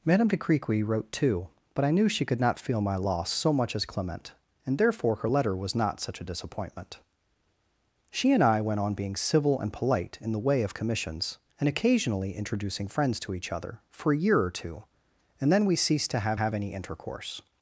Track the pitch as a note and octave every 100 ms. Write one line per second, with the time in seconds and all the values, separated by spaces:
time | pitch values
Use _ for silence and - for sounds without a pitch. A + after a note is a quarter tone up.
0 | D#3+ F#3+ A3+ F#3+ - D3+ - G#2+ G#2+ A2
1 | - - C#3 F2+ F2 _ _ - C#3 E3+
2 | G#3+ - C3 A#2+ B2 - - A2+ G2+ F#2+
3 | G2 F2 E2+ - D#3+ C#3+ A#2 G#2+ - -
4 | F#2 E2+ - - _ _ - C#3 A3+ A3
5 | A#2 G#2+ A2+ C#3 B2 F#2 G2 A2+ G#2 -
6 | - - F2 E2+ - - F#2+ - F#2+ -
7 | _ _ _ _ _ _ _ _ _ _
8 | _ - C4 C4 B2+ A2 G#2+ G#2 G2+ G2+
9 | G2 G2 - D#3 D3 C3+ G#2+ - A#2+ A2+
10 | F2+ - A2+ A2 B2+ C#3 G#2 - A2+ A2+
11 | - D#2+ - - _ _ C#3+ - A#3+ B3
12 | - G2 F#2+ G2 G#2 G#2 G2+ - G2+ -
13 | C#3 G#2+ - F#2 - E2+ - A2+ _ -
14 | D#3 D3 F#3+ F3 F#2 - E2+ E2 - _
15 | _ _ _ _ C3+ G3 G3+ E3+ - D3+
16 | - B2+ G#2+ G#2+ A2 G#2 G2+ F#2+ F#2 -
17 | - - - - _ _